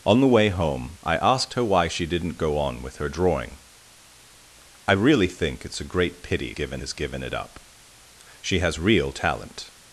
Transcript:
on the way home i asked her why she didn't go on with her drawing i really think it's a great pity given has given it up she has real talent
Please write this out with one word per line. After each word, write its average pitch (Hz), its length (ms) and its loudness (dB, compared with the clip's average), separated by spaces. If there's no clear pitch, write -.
on 107 140 6
the 135 80 6
way 107 220 6
home 80 540 -2
i 80 140 0
asked 127 360 0
her 123 100 -2
why 92 240 4
she 85 180 -4
didn't 82 320 -4
go 76 200 0
on 67 240 -4
with 65 160 -12
her 76 100 -6
drawing 71 520 -2
i 101 60 4
really 104 340 4
think 73 360 -6
it's - 160 -12
a 73 60 -8
great 87 380 -2
pity 71 320 -6
given 67 300 -8
has 65 160 -10
given 67 300 -6
it 64 120 -8
up 52 240 -10
she - 160 -2
has 82 200 0
real 80 340 2
talent - 580 -6